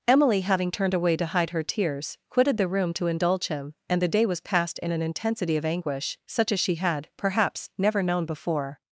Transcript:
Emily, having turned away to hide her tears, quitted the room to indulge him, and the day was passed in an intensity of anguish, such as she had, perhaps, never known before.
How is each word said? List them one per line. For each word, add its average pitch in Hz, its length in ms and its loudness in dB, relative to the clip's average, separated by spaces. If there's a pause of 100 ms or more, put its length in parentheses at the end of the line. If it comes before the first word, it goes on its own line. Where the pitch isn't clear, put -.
Emily, 247 340 6
having 180 300 2
turned 190 220 0
away 175 220 2
to 165 120 -2
hide 170 240 0
her 165 120 -2
tears, 147 540 -4 (120)
quitted 254 280 2
the 196 100 2
room 180 260 0
to 175 140 -2
indulge 175 400 0
him, 147 280 -6 (120)
and 180 140 0
the 180 60 2
day 214 180 2
was 185 160 -2
passed 170 380 -2
in 170 120 -2
an 165 100 0
intensity 165 540 -2
of 151 80 -2
anguish, 160 640 -4
such - 260 -2
as 190 80 0
she 175 160 0
had, 160 320 -2 (100)
perhaps, 190 600 -2
never 202 260 0
known 180 220 0
before. 147 560 -4 (180)